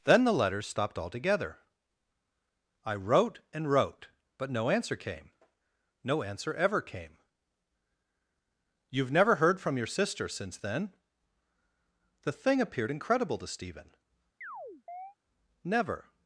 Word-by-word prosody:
Then 225 - +9
the 235 -2 +5
letters 100 - +1
stopped 105 -1 -3
altogether. 190 +13 -1 1.2
I 110 - -3
wrote 125 - +3
and 155 -2 -3
wrote, 135 -1 +2 0.3
but 135 - -5
no 115 -4 -1
answer 225 +4 +1
came - - -10 0.7
no - - 0
answer 100 +10 -5
ever 195 +3 +3
came." 80 -3 -14 1.7
"You've 135 0 -1
never 195 +8 +7
heard 185 +2 +4
from 160 -8 -1
your 120 - -1
sister 200 - -1
since 95 -3 -8
then?" 190 - -5 1.3
The - - -1
thing 270 0 +2
appeared 125 - -1
incredible 230 - 0
to - - -12
Stephen. - - -11 1.7
"Never. - - -1
150 Hz, 120 wpm, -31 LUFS, -, 1.7 s, Then